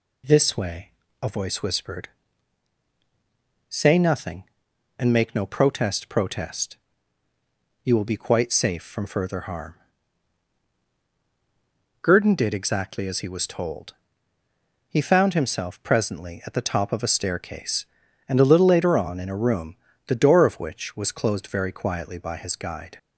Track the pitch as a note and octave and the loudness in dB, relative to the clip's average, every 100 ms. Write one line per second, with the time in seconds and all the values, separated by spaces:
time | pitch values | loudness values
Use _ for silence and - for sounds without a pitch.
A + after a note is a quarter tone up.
0 | _ _ C3 D3+ - - F#2 E2+ - _ | _ _ 4 4 4 -2 -6 -8 -14 _
1 | _ _ A#2+ A2 F#2+ - G2 - - F#2 | _ _ -6 -4 -6 -4 -4 -6 -8 -12
2 | - _ _ _ _ _ _ _ _ _ | -12 _ _ _ _ _ _ _ _ _
3 | _ _ _ _ _ _ _ - D3+ F3 | _ _ _ _ _ _ _ 2 4 4
4 | F3 C#3 - E2+ - _ _ _ _ - | 2 0 -4 -14 -18 _ _ _ _ -2
5 | B2 A#2 A2+ A2 G2 - C#3 - A2 - | 2 2 2 -2 -6 2 2 2 -4 -4
6 | - - F#2+ - E2 - - - _ _ | -4 -2 -2 -6 -8 -8 -12 -12 _ _
7 | _ _ _ _ _ _ _ _ - A#2 | _ _ _ _ _ _ _ _ 0 0
8 | G#2 G#2 - A#2 B2 - A2+ E2+ - - | 0 -6 2 2 2 -2 -2 -4 -10 -10
9 | G2+ G#2 F#2 F#2+ - E2+ D#2 - _ _ | -6 -6 -6 -8 -8 -10 -12 -18 _ _
10 | _ _ _ _ _ _ _ _ _ _ | _ _ _ _ _ _ _ _ _ _
11 | _ _ _ _ _ _ _ _ _ _ | _ _ _ _ _ _ _ _ _ _
12 | - G3 G#3 F3+ A2 G2+ - G2 F#2+ - | 4 6 6 2 0 -2 -2 -4 -4 -6
13 | F#2+ F#2 F#2+ F2+ - - F2 D2 - _ | -6 -6 -8 -8 -8 -6 -6 -8 -14 _
14 | _ _ _ _ _ _ _ _ _ D#3 | _ _ _ _ _ _ _ _ _ -4
15 | - F#3 G3 F3 B2+ - F2+ - - A#2 | 2 2 4 0 -4 -4 -8 -12 0 0
16 | G2+ D#2+ F2 E2+ - - - G#2 G2+ G#2+ | 0 -8 -12 -12 -8 -6 -2 -2 -2 -4
17 | - - G2 F2 - - - - - _ | -2 -2 -2 -4 -8 -14 -8 -10 -10 _
18 | _ _ - B2+ C3+ E3 F#3 F3 F3 D#3+ | _ _ -2 2 6 8 8 4 4 2
19 | E2+ F2+ F#2 F#2+ A#2+ G2+ D#2+ - _ _ | 0 -6 -6 -2 0 0 -4 -14 _ _
20 | - A#2+ C#3 F3 C3+ - D#2+ - - - | -6 4 6 8 6 2 -10 -10 -12 -8
21 | G2+ - A2+ G2+ - G2+ F#2+ - G2+ F2 | -8 -2 -2 -2 -4 -4 -4 -4 -4 -4
22 | D2+ F2+ E2+ E2 F2+ - F#2 D#2 E2 - | -8 -8 -8 -8 -10 -8 -8 -10 -14 -20
23 | _ | _